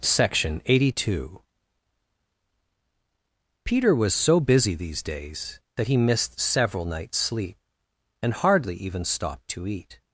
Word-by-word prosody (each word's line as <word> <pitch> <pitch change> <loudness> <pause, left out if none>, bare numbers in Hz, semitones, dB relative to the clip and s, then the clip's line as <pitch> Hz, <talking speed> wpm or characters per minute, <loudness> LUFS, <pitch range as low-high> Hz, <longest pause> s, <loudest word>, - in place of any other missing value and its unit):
Section 80 0 +2
eighty 130 -5 +2
two - - -10 2.2
Peter 240 -4 +3
was 110 - +2
so 165 +3 +5
busy 130 - +4
these 80 -3 -7
days 75 0 -9 0.2
that - - -3
he 135 - +3
missed 120 - +1
several 85 -3 +1
nights' 80 -1 -4
sleep, 100 -6 -2 0.6
and 120 +1 0
hardly 175 - +2
even 95 -1 -7
stopped - - -3
to 90 - -7
eat. 100 -4 -9
100 Hz, 125 wpm, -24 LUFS, 85-130 Hz, 2.2 s, so